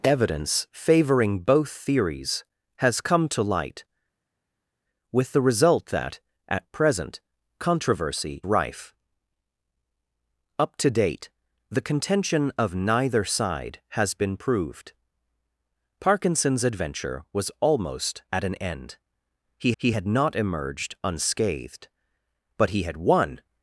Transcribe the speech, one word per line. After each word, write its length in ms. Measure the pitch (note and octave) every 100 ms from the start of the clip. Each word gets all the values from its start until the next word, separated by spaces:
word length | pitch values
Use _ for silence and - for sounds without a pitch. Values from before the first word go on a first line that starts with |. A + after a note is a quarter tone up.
Evidence 600 | - C#3+ G2+ D#2 D2+ - -
favoring 680 | - - D#3+ C#3+ C3 G#2+ G2
both 280 | F2+ C#3+ D3
theories 760 | - - C#3 F2+ C#2 C2 - - _ _ _
has 240 | C3 -
come 280 | - F3 D#3+
to 140 | -
light, 420 | G2+ F2+ C#2 - - _ _ _ _ _ _ _ _ _ _ _ _
with 220 | A#2+ C3
the 100 | C#3+
result 440 | C3 A2 D#3+ C3 -
that, 340 | E2+ C2 - _ _ -
at 220 | F#2+ _
present, 500 | - D#3 F#2 C#2+ - _ _ _ _
controversy 880 | F3 E3+ - F2+ D#2 - D#2+ C#2 F2+
rife. 480 | G#2 B1 - - _ _ _ _ _ _ _ _ _ _ _ _ _ _ _ _ -
Up 200 | D3 -
to 120 | C#3+
date, 400 | A2+ F#2+ B1 - _ _ _ _
the 120 | A2+
contention 720 | - D3 - G3 F#3 D#3+ C#3+ -
of 160 | G#2+
neither 520 | F#2 G2 A#2 C3 A2+ F#2+
side 560 | - G#2 D2 A#1 - _
has 240 | - G2+
been 240 | - G2 G2
proved. 560 | - A#2 D#2 - - _ _ _ _ _ _ _ _ _ _ _
Parkinson's 640 | F#3 G3+ F#3 E3 C#3+ C3
adventure 640 | B2 G2+ D#2 C#2 C2 C2 -
was 180 | G2+ G2 -
almost 640 | B2 C#3+ D#2+ C2+ - - _
at 140 | F#3+ G2
an 100 | -
end. 400 | F#2+ D2 B1+ - _ _ _ _ _ _
He 160 | B2+ A2+
he 160 | B2+
had 160 | A2 F#2
not 260 | A#2+ D3+
emerged 640 | - G#2 E2 C#2 C#2+ - -
unscathed, 840 | G2 D#2+ - - A2 D2 A#1 - - _ _ _ _ _ _ -
but 120 | A2
he 120 | G#2
had 140 | E2+ D#2+
won! 480 | F#2 F3+ E2 B1+ _ _